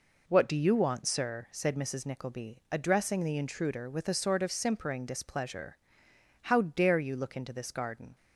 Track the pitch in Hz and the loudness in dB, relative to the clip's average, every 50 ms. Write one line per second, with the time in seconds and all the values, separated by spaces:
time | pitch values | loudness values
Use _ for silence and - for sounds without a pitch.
0 | _ _ _ _ _ _ 175 185 - - 156 147 147 180 226 233 185 139 127 - | _ _ _ _ _ _ 6 6 6 6 2 2 4 4 6 6 4 2 0 -2
1 | - - - - 131 117 117 117 120 _ - - - 151 135 139 139 - - 135 | -2 -2 -2 0 -2 -2 -4 -8 -12 _ -14 -2 -2 0 0 0 -4 -4 -6 -6
2 | - 139 131 _ - 131 120 127 117 110 117 _ _ _ 156 156 139 170 185 208 | -6 -6 -6 _ -8 -8 -8 -8 -10 -10 -12 _ _ _ -6 -4 2 2 2 2
3 | 202 - 202 185 170 156 151 147 143 139 - - 165 151 131 120 120 127 135 160 | 2 0 -2 0 0 0 0 -2 -4 -4 -4 -2 -2 -2 -2 -4 -8 -6 -6 -4
4 | - - 180 - - 196 190 190 185 180 - - - 233 226 - - 151 135 127 | -2 -2 -2 0 0 0 0 0 0 -2 -4 -2 -2 -2 -2 -2 -2 -6 -4 -4
5 | 127 123 131 - - - - 143 127 127 - 92 71 - - _ _ _ _ _ | -6 -6 -8 -8 -8 -6 -6 -6 -6 -6 -8 -10 -12 -12 -14 _ _ _ _ _
6 | _ _ _ _ _ _ _ _ - - 240 240 202 160 - - 180 185 175 165 | _ _ _ _ _ _ _ _ 0 2 4 4 4 2 2 4 6 6 6 4
7 | 147 131 135 127 131 - - 135 127 120 123 127 123 - - 135 123 117 113 - | 2 -2 -2 -4 -4 -4 -4 -8 -8 -6 -8 -8 -10 -6 -6 -4 -4 -4 -6 -10
8 | - 123 127 _ _ _ _ | -14 -18 -18 _ _ _ _